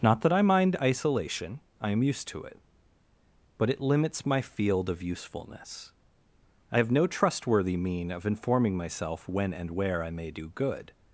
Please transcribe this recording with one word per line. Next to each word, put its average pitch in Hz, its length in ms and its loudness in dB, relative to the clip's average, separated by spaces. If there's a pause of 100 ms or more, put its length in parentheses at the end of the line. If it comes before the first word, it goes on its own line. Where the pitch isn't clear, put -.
Not 110 200 6
that 165 120 4
I 190 80 4
mind 185 400 4
isolation: 127 800 -2 (180)
I 104 120 -2
am 107 100 2
used 139 280 0
to 78 140 -10
it. - 160 -16 (960)
But 110 120 2
it - 100 -2
limits 143 460 2
my 135 160 2
field 98 480 0
of 87 140 -4
usefulness. - 880 -10 (800)
I 113 80 4
have 117 140 2
no 156 160 4
trustworthy 104 680 2
mean 87 360 -2
of 87 140 -8
informing 107 520 0
myself 85 500 -6
when 95 260 0
and 85 180 -8
where 90 320 -2
I 82 60 -6
may 82 220 -8
do 80 180 -10
good. 117 440 -6 (200)